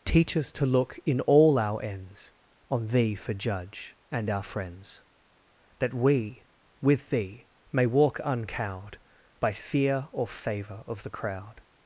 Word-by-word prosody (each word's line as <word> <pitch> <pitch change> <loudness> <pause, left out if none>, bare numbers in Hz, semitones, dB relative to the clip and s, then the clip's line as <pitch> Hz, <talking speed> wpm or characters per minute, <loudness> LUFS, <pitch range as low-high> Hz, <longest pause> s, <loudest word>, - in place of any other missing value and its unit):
Teach 165 +1 +4
us 155 -6 +1
to 145 - 0
look 130 -1 +1
in 130 -5 +2
all 150 0 +8
our 110 -2 -1
ends, 95 -1 -9 0.4
On 120 -5 -1
Thee 115 -2 +2
for 105 - -6
judge, 100 -1 -6 0.2
and 115 -3 -2
our 100 -2 -1
friends; 95 -1 -9 0.8
That 125 -1 0
we, 125 -4 +1 0.4
with 140 0 +3
Thee, 110 -4 -3 0.2
may 125 -2 +4
walk 140 +4 +4
uncowed 105 -6 -5 0.4
By - - +2
fear 140 -1 0
or 120 - -3
favour 105 -1 -7
of 115 -2 -8
the - - -8
crowd. 105 +1 -8
115 Hz, 145 wpm, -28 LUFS, 105-135 Hz, 0.8 s, all